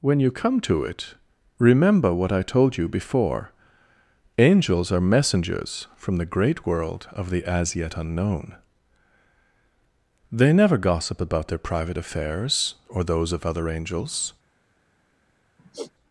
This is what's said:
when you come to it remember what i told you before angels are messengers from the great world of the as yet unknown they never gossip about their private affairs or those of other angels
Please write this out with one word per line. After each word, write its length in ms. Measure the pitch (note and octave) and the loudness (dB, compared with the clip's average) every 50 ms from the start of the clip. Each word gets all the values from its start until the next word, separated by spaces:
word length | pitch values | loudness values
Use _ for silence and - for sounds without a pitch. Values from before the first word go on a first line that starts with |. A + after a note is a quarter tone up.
when 180 | - C#3 D3 C#3+ | 2 2 2 4
you 120 | C3+ B2+ | 2 2
come 280 | B2 - - A#3 C4 A#3+ | 0 0 -2 0 0 0
to 220 | - - F2+ D#2 C2 | 0 0 0 0 -2
it 300 | - - - - - - _ _ _ _ _ _ _ _ _ | -6 -8 -12 -14 -18 -18 _ _ _ _ _ _ _ _ _
remember 520 | A#2+ A#2+ B2 C3+ E3 G3 G#3+ F#3+ C3 F#2 | 6 6 6 6 6 4 4 4 4 2
what 200 | E2+ F2 F#2 F2 | 2 2 0 0
i 100 | G2+ F#2 | 0 0
told 340 | F#2 - - B2+ C3 C3 - | -2 0 2 2 2 2 2
you 140 | - E2+ E2 | -2 -4 -2
before 600 | - F#2 - - - C3 A2 D#2+ B1 G#1+ - - _ _ _ _ _ _ _ _ _ _ _ _ _ _ _ _ _ - | -4 -6 -6 -2 -2 0 0 0 -2 -4 -8 -12 _ _ _ _ _ _ _ _ _ _ _ _ _ _ _ _ _ 4
angels 520 | A#2 D3+ G3 G3 - - F#2 F2 F2 - | 6 6 6 4 4 2 0 0 0 0
are 100 | G2 F2+ | 0 2
messengers 880 | F2+ F#2 G#2+ C3+ C#3 - - F#2 E2 F2+ - - - - - - - _ _ | 2 4 4 4 2 2 0 0 -2 -2 -6 -6 -8 -10 -12 -14 -14 _ _
from 200 | _ - - F#2+ | _ -6 -4 -2
the 100 | F2 E2+ | -2 -2
great 400 | E2 - F#2+ G2+ C3 E3 - - | -2 -2 0 0 0 0 -2 -4
world 420 | F2 E2+ E2 E2 E2 E2+ F#2 - - | -4 -2 -2 -4 -6 -8 -10 -14 -14
of 180 | - - F#2 F2+ | -10 -10 -6 -4
the 160 | F2+ F2 - | -4 -4 -2
as 300 | F2 F2+ F2 F2 - - | -2 -2 -2 -2 -2 -4
yet 220 | E2+ E2 D#2+ - | -6 -6 -6 -6
unknown 580 | E2+ D#2+ D#2+ E2 E2+ F#2+ G#2 F#2+ D2+ - - - - _ _ _ _ _ _ _ _ _ _ _ _ _ _ _ _ _ _ _ _ _ _ _ _ _ _ _ _ _ _ _ _ _ _ | -8 -8 -6 -4 -2 -2 -2 -2 -4 -6 -12 -18 -20 _ _ _ _ _ _ _ _ _ _ _ _ _ _ _ _ _ _ _ _ _ _ _ _ _ _ _ _ _ _ _ _ _ _
they 220 | A#2 A2+ B2+ C#3+ D#3+ | 2 4 4 6 6
never 260 | F#3+ G#3+ G3 E3 G2+ | 6 6 4 4 2
gossip 420 | F#2 F#2+ F2 E2 - - E2+ - | 2 2 0 0 -2 -6 -6 -6
about 280 | F2+ D#2 - D#2+ D#2 - | -4 -2 -2 -4 -2 -4
their 100 | E2+ D#2+ | -8 -8
private 400 | - - F2 E2 D#2+ E2+ F2+ F2 | -4 -4 -4 -4 -4 -4 -6 -8
affairs 760 | F2 - - E2+ D2 D2+ D#2+ F2+ A2+ C#3 - - - - - _ _ - | -8 -8 -6 -6 -6 -4 -4 -6 -4 -4 -2 -2 -4 -4 -8 _ _ -8
or 140 | - F#2 F2 | -4 -4 -2
those 280 | E2 E2 E2 E2 E2 | 0 0 0 0 -2
of 140 | F2 D#2+ - | -4 -4 -4
other 240 | E2+ D#2+ E2+ D#2+ E2 | -4 -4 -4 -4 -4
angels 640 | D#2+ D#2+ D#2+ - F2+ E2+ A2 D#2 - - - - - _ _ _ _ _ _ _ _ _ _ _ _ _ _ _ _ _ _ _ _ _ _ _ _ _ _ _ _ - - - _ _ _ _ | -4 -6 -8 -6 -6 -6 -6 -6 -6 -6 -8 -8 -10 _ _ _ _ _ _ _ _ _ _ _ _ _ _ _ _ _ _ _ _ _ _ _ _ _ _ _ _ -16 -16 -16 _ _ _ _